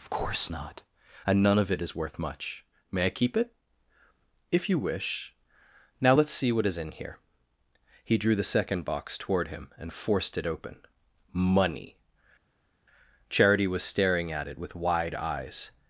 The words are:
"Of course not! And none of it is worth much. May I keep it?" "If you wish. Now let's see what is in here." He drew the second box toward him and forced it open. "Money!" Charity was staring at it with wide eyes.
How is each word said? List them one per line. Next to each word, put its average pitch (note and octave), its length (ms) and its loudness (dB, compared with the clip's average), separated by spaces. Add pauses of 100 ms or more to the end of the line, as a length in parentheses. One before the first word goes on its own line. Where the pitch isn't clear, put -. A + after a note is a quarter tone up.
"Of - 80 -20
course - 400 0
not! D#2 360 -8 (420)
And G2 160 4
none G2+ 160 6
of G2 140 2
it F2 100 0
is E2+ 140 -6
worth D#2 240 -6
much. - 440 -8 (280)
May F#2 160 0
I - 20 2
keep - 260 -2
it?" A#3+ 200 -2 (960)
"If F3+ 180 0
you F3+ 80 2
wish. - 560 -4 (680)
Now C3 140 6
let's D3+ 200 4
see B2 200 0
what A2 140 2
is F2 120 0
in D#2 140 -6
here." - 260 -12 (840)
He A2+ 140 2
drew G#2+ 180 2
the G2 80 0
second F#2+ 380 0
box D2+ 340 -6
toward F2+ 320 0
him - 300 -12
and E2 160 -10
forced - 420 0
it D#2+ 100 -4
open. - 360 -6 (500)
"Money!" F#2 680 2 (1300)
Charity G2+ 380 4
was F2+ 160 -2
staring F2 500 0
at D2 140 -6
it D2 140 -12
with E2+ 160 -10
wide E2+ 400 -2
eyes. - 560 -6 (180)